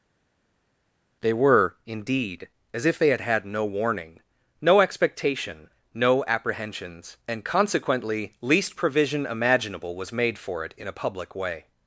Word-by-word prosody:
They 110 - +2
were, 135 +4 +5
indeed, 110 -3 -4 0.3
as 120 +6 -4
if 165 - +3
they 160 - +5
had 125 - +3
had 110 -4 0
no 105 +1 -3
warning, 100 -5 -3 0.4
no 180 +5 +8
expectation, 130 - 0 0.2
no 125 +3 +3
apprehensions, 105 -6 -5
and 115 -2 -5
consequently 125 - 0
least 155 +10 +3
provision 150 -3 +1
imaginable 115 -7 0
was 95 0 -8
made 115 -2 0
for - - -7
it - - -10
in - - -11
a - - -6
public - - -7
way. - - -6
115 Hz, 135 wpm, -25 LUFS, 105-140 Hz, 0.4 s, no